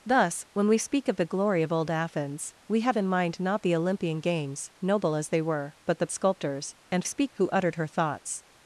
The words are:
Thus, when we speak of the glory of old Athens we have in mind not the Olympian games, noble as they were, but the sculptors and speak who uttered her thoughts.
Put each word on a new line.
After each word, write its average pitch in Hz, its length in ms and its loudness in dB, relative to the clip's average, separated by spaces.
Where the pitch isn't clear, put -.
Thus, 214 480 2
when 202 140 2
we 220 120 6
speak - 280 0
of 214 100 -2
the 170 100 2
glory 190 340 2
of 160 100 0
old 160 200 0
Athens 156 640 -4
we 220 140 2
have 233 160 0
in 196 100 0
mind 180 320 0
not 190 220 0
the 175 140 2
Olympian 165 440 0
games, 151 520 -4
noble 190 320 0
as 156 160 -2
they 160 140 2
were, 151 320 -2
but 170 140 0
the 175 120 0
sculptors 151 640 -2
and 180 140 0
speak - 280 -2
who 190 160 2
uttered 175 240 0
her 160 140 -2
thoughts. - 560 -4